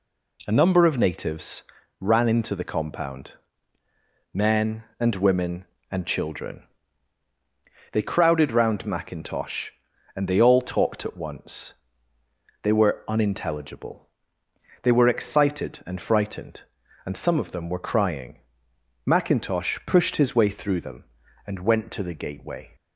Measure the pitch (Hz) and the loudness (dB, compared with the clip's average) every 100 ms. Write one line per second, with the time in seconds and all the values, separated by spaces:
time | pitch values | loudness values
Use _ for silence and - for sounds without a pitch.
0 | _ _ _ _ - 113 180 175 170 135 | _ _ _ _ 0 2 4 6 4 4
1 | 98 87 - 80 - - - _ _ _ | 2 2 -4 -2 -2 -2 -6 _ _ _
2 | 95 110 120 117 110 87 90 90 78 - | 0 2 4 2 0 -4 -4 -4 -6 -6
3 | 71 67 71 - _ _ _ _ _ _ | -8 -10 -16 -20 _ _ _ _ _ _
4 | _ _ _ 95 107 110 110 110 - _ | _ _ _ 0 2 2 0 -4 -12 _
5 | 120 101 95 92 87 87 - _ _ 92 | -2 2 2 2 -2 -6 -12 _ _ -6
6 | 87 - 80 76 57 50 _ _ _ _ | -2 -4 -4 -6 -10 -12 _ _ _ _
7 | _ _ _ _ _ _ _ _ _ 107 | _ _ _ _ _ _ _ _ _ -2
8 | - - 165 165 151 117 113 104 107 87 | 0 2 4 4 2 4 2 0 -4 -6
9 | - 82 73 71 - - - _ _ _ | -6 -10 -6 -6 -4 -6 -8 _ _ _
10 | _ - 92 95 120 127 127 - 90 - | _ -6 0 4 6 4 2 0 0 -2
11 | - 87 78 71 - - - _ _ _ | -8 -6 -10 -10 -8 -6 -6 _ _ _
12 | _ _ _ _ _ _ 104 110 107 - | _ _ _ _ _ _ 0 4 4 2
13 | - 110 104 95 87 76 71 - 62 - | -4 0 0 -2 -4 -6 -10 -12 -12 -14
14 | _ _ _ _ _ _ _ - 123 120 | _ _ _ _ _ _ _ -2 2 6
15 | 120 117 - 147 147 143 80 - - 92 | 4 4 2 4 2 0 -6 -8 -8 -10
16 | - 107 104 - - - - _ _ _ | 0 0 2 -6 -10 -16 -18 _ _ _
17 | - 95 - 165 95 87 85 90 - 113 | -6 0 2 0 -4 -6 -6 -6 -2 0
18 | 98 73 62 - _ _ _ _ _ _ | 0 -4 -10 -18 _ _ _ _ _ _
19 | - 170 - 127 - 92 - - - 180 | 0 0 2 -2 0 -4 -4 -8 0 2
20 | - - 135 120 104 - 104 92 67 62 | 2 0 2 2 2 0 -4 -2 -4 -14
21 | - _ _ _ - 95 95 113 107 - | -18 _ _ _ -12 -4 0 0 0 -6
22 | 90 78 73 73 69 65 - _ _ | -4 -6 -8 -8 -10 -12 -14 _ _